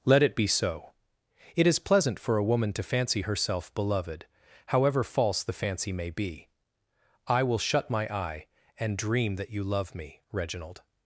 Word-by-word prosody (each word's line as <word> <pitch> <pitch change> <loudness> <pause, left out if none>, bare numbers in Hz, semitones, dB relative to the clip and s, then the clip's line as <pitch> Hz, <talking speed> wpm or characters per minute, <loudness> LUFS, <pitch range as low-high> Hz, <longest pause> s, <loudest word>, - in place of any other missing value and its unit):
Let 135 +2 +8
it 145 - +4
be 110 -3 +2
so. 95 - +1 0.6
It 170 0 +6
is 170 - +6
pleasant 200 -2 +3
for 115 -4 +1
a 105 - +2
woman 110 -1 +1
to - - -4
fancy 125 -5 +1
herself 95 -3 -2
beloved, 95 -6 -3 0.4
however 135 0 +3
false - - +1
the - - -4
fancy 100 0 -3
may 85 -2 -5
be. 85 -2 -6 0.8
I 125 +1 +4
will 120 -3 +2
shut 100 - +1
my 110 0 -1
eye, 85 -7 -6 0.3
and 110 -3 -2
dream 110 0 0
that 100 +4 -7
you 105 -1 -4
love 100 -2 -3
me, 75 -6 -13
Reginald." 85 -1 -6
105 Hz, 175 wpm, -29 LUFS, 95-120 Hz, 0.8 s, Let